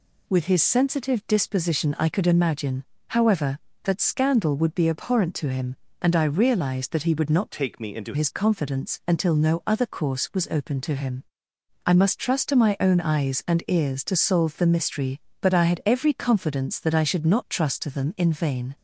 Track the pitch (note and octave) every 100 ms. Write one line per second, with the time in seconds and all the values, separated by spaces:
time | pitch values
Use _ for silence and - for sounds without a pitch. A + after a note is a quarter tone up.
0 | _ _ _ F3+ E3 F3+ - A#3+ C4+ C#4+
1 | C4 A#3+ - G#3+ - F#3+ E3+ D#3 D3 -
2 | D#3+ - F3 E3+ E3+ D3+ C#3 C3 - -
3 | _ A#3+ A3+ F#3 C#3 C#3+ - - - G3
4 | - - C4+ C4 D#3+ C#3+ D#3+ - E3 D#3
5 | - B3 E3+ - C#3 C3 B2+ B2+ - -
6 | F3 E3 D#3 D3+ B3+ A3 C3+ C3 - D#3
7 | D#3+ D#3 D3+ D#3 A3 - C3+ - G#2+ A2
8 | G#2 C#3+ D3+ - G#3 G#3 C#3 C3+ - -
9 | - E3+ F#3 D3+ D#3 E3 - G#3+ B3 -
10 | D3 C3 - F#3+ - D#3+ - C#3 C#3+ C#3
11 | C3+ B2+ - _ _ _ _ _ - F3+
12 | G3 - - C4+ - C4 A3 G3+ F#3+ F3+
13 | D#3+ D3+ C3+ C3 - E3+ - F3+ C#3+ C3+
14 | - F#3+ - F3+ D#3+ - F3 E3+ - -
15 | C3 C3+ - - F#3+ F3 E3+ F3 - B3
16 | D4+ - - G#3+ D#3 C#3 C3+ - D#3+ D#3+
17 | D#3 - D#3 A3 - - D3 - C#3 C3+
18 | C#3 - E3+ D3+ D#3 B2+ B2 C#3